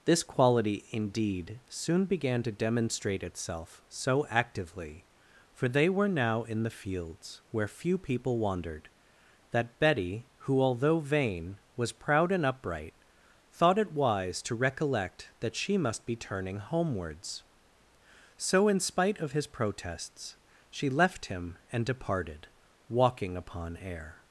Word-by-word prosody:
This 165 +2 +6
quality, 120 - +4
indeed, 105 -2 -3
soon 175 +4 +1
began 140 -11 0
to 115 - -3
demonstrate 110 -2 0
itself 85 -1 -8
so 140 +3 +1
actively, 95 -9 -2 0.5
for 130 - 0
they 145 +7 +5
were 200 +2 +3
now 115 - +2
in 110 0 -3
the 115 - -2
fields 90 -6 -9
where 105 -2 -1
few 175 - -1
people 125 -5 -1
wandered, 85 -7 -4 0.6
that 120 0 -1
Betty, 120 - +3
who 135 -1 +1
although 135 +5 +4
vain 110 - -1 0.2
was 120 -2 -1
proud 150 - +3
and 190 -3 +2
upright, 90 - -3 0.6
thought 175 +3 +6
it 215 -5 +2
wise 110 -12 +1
to 120 - -3
recollect 130 - -1
that - - -4
she 200 +1 +1
must 130 - -1
be 120 - -2
turning 95 -4 -6
homewards. 100 - -3 0.9
So, 190 +3 +5
in 200 -2 +5
spite 190 +2 +2
of 155 -4 -4
his 150 -2 0
protests, 100 -7 -6 0.3
she 145 - -1
left 175 +7 +3
him 90 -2 -8
and 115 -2 -1
departed, 95 - -4 0.4
walking 120 -6 +2
upon 85 -1 -9
air. 85 -4 -11
115 Hz, 135 wpm, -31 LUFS, 95-145 Hz, 0.9 s, This